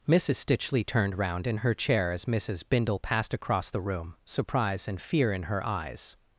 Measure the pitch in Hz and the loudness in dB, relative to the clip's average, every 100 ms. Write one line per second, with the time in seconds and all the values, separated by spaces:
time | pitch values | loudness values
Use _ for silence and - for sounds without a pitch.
0 | - 175 - 127 - 123 - 131 - 117 | 4 4 4 -2 2 0 2 0 2 2
1 | 98 95 92 87 123 107 120 113 - 113 | 2 0 -2 0 -2 0 0 2 2 2
2 | 87 87 - 113 - 92 - 123 110 98 | 2 -2 0 0 0 -6 2 2 2 -2
3 | - 110 - 110 - 101 - 107 101 90 | 0 0 0 -4 0 0 0 -4 -2 -4
4 | 82 - - - 110 135 104 98 - 95 | -6 -12 -6 -4 0 0 0 -2 -4 -6
5 | - 160 120 95 78 101 113 98 78 62 | -2 2 2 0 -2 -2 -2 -4 -6 -8
6 | - - _ | -12 -12 _